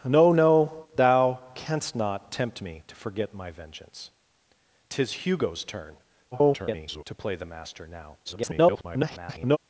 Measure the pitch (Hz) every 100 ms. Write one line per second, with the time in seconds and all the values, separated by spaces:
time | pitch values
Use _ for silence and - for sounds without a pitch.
0 | 127 143 170 165 160 160 151 - - -
1 | 127 127 127 123 - - - 156 - 120
2 | 104 98 - - 120 - 92 80 - -
3 | 113 98 101 98 90 85 78 76 - -
4 | - _ _ _ _ _ _ _ _ -
5 | 127 - 185 185 107 82 - 101 78 80
6 | _ _ _ 123 147 139 98 85 78 78
7 | - - 107 90 85 82 78 - 82 87
8 | 76 76 - - 117 156 170 101 87 85
9 | - - 87 - 123 151